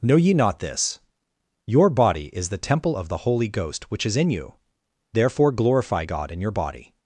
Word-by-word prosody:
Know 130 +5 +5
ye 175 +5 +6
not 125 - +2
this - - -2 0.7
your 155 - +6
body 90 - +2
is 90 -1 -4
the 100 - -5
temple 155 - -1
of 90 - -7
the - - -5
Holy 120 -2 0
Ghost 105 - -7
which - - -3
is 110 +3 -1
in 165 +4 +3
you; - - -7 0.6
therefore 130 +6 +3
glorify 120 - +1
God 80 -2 -6
in 85 +2 -10
your 110 +2 -3
body.' - - -6
120 Hz, 195 wpm, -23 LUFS, 95-145 Hz, 0.7 s, ye